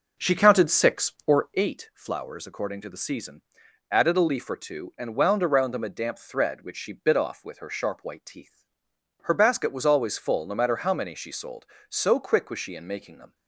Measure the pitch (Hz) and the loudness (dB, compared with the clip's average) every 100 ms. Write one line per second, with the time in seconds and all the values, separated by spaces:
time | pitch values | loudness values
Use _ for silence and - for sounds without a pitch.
0 | _ _ - 185 208 196 156 - 160 - | _ _ -2 6 8 8 4 4 4 2
1 | - _ - 143 - - 196 - - _ | -8 _ 2 2 2 -2 -2 -4 -18 _
2 | - 78 65 82 98 87 101 101 101 90 | -6 -6 -6 -12 -14 -6 -6 -6 -12 -10
3 | - 135 98 73 _ _ _ _ _ 107 | -8 -8 -8 -18 _ _ _ _ _ 4
4 | 139 175 165 135 - 95 - 76 90 - | 4 4 2 0 -4 -8 -8 -10 -10 -10
5 | 120 113 165 208 175 139 131 117 110 92 | -8 0 2 2 2 2 2 -4 -6 -4
6 | 117 113 - 135 101 67 87 - - 92 | -6 -6 -8 0 0 -2 -12 -12 -12 -2
7 | 151 143 73 - - 73 76 - 113 95 | 2 2 0 -6 -14 -12 -12 -4 -4 -4
8 | 80 76 - 90 - _ _ _ _ _ | -10 -12 -16 -18 -20 _ _ _ _ _
9 | _ _ - 160 220 240 - 131 147 147 | _ _ -4 2 2 2 -4 0 2 2
10 | 113 - - 95 85 104 123 117 185 170 | 0 -4 -2 -2 -2 -2 0 0 -2 -2
11 | 92 78 85 - 73 60 _ - _ - | -4 -8 -12 -10 -10 -12 _ -20 _ -4
12 | 185 269 - 208 - 117 - 82 87 101 | 0 0 2 0 0 -10 -8 -10 -8 -10
13 | - 76 60 _ | -10 -20 -20 _